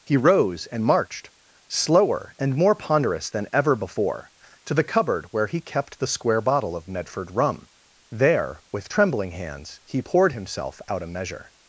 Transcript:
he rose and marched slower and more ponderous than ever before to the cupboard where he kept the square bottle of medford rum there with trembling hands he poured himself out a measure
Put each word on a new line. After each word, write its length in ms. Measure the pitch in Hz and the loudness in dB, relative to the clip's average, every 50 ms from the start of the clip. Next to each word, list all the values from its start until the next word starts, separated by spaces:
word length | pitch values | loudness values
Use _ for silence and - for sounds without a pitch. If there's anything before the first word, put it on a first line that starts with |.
| _ | _
he 140 | - 147 | 2 2
rose 480 | 131 117 160 190 - 113 95 87 85 - | 4 6 6 6 6 4 2 0 -6 -10
and 180 | - - 117 110 | -8 -6 -2 2
marched 460 | 123 165 180 101 - - - - - _ _ _ _ _ _ _ _ | 4 4 4 2 -2 -10 -16 -16 -18 _ _ _ _ _ _ _ _
slower 640 | - - - - 160 180 208 143 101 67 - - - - | -6 -4 0 4 4 4 6 4 0 -4 -4 -12 -8 -4
and 160 | 139 139 131 | -2 -2 2
more 180 | 139 175 202 208 | 4 4 4 4
ponderous 560 | - - - 151 151 139 107 87 80 - - | 2 0 0 2 2 4 2 0 -2 -4 -6
than 180 | - 107 101 - - | -6 -6 -6 0 0
ever 220 | 135 139 151 135 | 2 4 4 2
before 560 | 110 98 92 - 117 104 87 - 60 - - _ _ - - - _ _ | 2 0 -6 -2 -2 -2 -2 -2 -6 -10 -16 _ _ -20 -20 -20 _ _
to 80 | - 147 | 0 0
the 100 | 147 156 | 0 0
cupboard 440 | - - 226 196 143 98 85 78 85 | 2 0 0 2 2 -2 -2 -4 -4
where 160 | - 110 107 | -2 -2 -2
he 160 | 104 - 170 | 0 -2 -8
kept 380 | - - - 143 - - - _ | -8 -4 -4 -4 -4 -4 -6 _
the 80 | 135 | -4
square 340 | - - - - 117 110 113 | -4 -4 -2 0 2 2 2
bottle 340 | 110 127 139 143 135 127 87 | 2 2 2 2 0 -2 -6
of 120 | 85 82 | -6 -8
medford 420 | 92 92 90 85 - - 98 92 87 | -6 -6 -6 -6 -6 -8 -10 -10 -4
rum 400 | 90 110 143 139 92 - - _ _ _ _ _ _ _ _ _ | 0 0 0 0 -2 -4 -12 _ _ _ _ _ _ _ _ _
there 520 | 120 110 131 151 170 113 78 67 73 - _ _ | 0 4 4 4 4 4 0 -4 -8 -14 _ _
with 180 | - 104 - | -8 -8 -8
trembling 440 | - - 208 208 190 139 107 95 90 | -4 2 2 2 2 2 -2 -4 -4
hands 500 | 85 87 90 78 71 71 76 - - - _ | -6 -10 -10 -10 -10 -12 -14 -16 -18 -20 _
he 180 | - - 131 | -6 -6 -6
poured 340 | 123 - - 175 190 180 | -4 0 2 4 4 2
himself 500 | 135 113 95 - - - 65 67 - - - - | 0 -4 -10 -8 -8 -6 -6 -8 -8 -12 -8 -6
out 120 | 104 90 | -6 -6
a 60 | 85 | -6
measure 460 | 85 87 90 95 87 80 - - - _ _ _ | -8 -8 -8 -8 -8 -8 -12 -16 -20 _ _ _